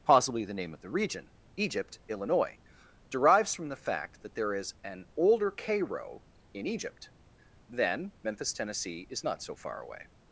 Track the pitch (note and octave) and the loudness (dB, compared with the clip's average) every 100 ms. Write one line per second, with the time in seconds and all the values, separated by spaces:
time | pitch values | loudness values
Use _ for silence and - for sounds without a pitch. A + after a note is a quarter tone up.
0 | - C#3 C3 A#2 G2 G2+ F2 D#2 F#2 E3 | 10 8 8 -2 -2 -4 -6 -8 -4 -2
1 | G#3+ F2 D2 - - - G3+ G#2 - - | -2 -4 -12 -20 -16 -6 -2 -2 -4 -12
2 | - G#2 G2+ E3+ F#2+ - - - - - | -8 -6 0 2 2 -4 -20 -20 -20 -20
3 | - C3 C#3+ G3 G#3+ - D3+ C#3 - F2 | -8 4 6 6 4 -4 -6 -6 -4 -4
4 | D2+ - G#2+ - G#2 G2 F#2+ - G2 F#2 | -4 -12 -10 -4 -2 -2 -6 -12 -14 -14
5 | F#2 - F3+ A3+ G3+ G3 - G#3 D3+ D#2 | -10 2 4 4 2 -4 -4 -2 -2 -4
6 | A1+ - - - - G2+ C3+ A3 - - | -8 -16 -20 -20 -16 -8 -6 -4 -8 -12
7 | - - - - - - - A#2+ G2 G#2 | -20 -20 -20 -20 -20 -20 -10 0 0 0
8 | F#3+ - - G#2 - - G#2+ G#2 F#2 E2+ | -4 -6 -6 -4 -8 -4 -6 -6 -6 -8
9 | - - D3+ F2 - D2+ C2+ - A#1+ G1+ | -8 -6 -6 -6 -8 -10 -8 -10 -10 -14
10 | D#2+ - - | -16 -20 -20